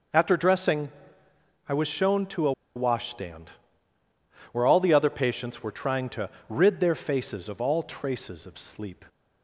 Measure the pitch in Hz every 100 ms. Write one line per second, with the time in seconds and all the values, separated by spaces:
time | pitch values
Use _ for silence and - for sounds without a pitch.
0 | _ 156 170 175 185 185 - 151 143 -
1 | - _ _ _ _ _ - 143 156 -
2 | 190 202 196 - 151 135 _ 123 123 117
3 | - - 90 82 82 - _ _ _ _
4 | _ _ _ - - 123 123 175 180 147
5 | 147 - 131 - 120 - 113 - 139 131
6 | 127 - 98 - - 110 190 160 175 160
7 | - 139 - 101 87 101 123 165 165 -
8 | 139 127 - 85 92 - - - 104 90
9 | - _ _ _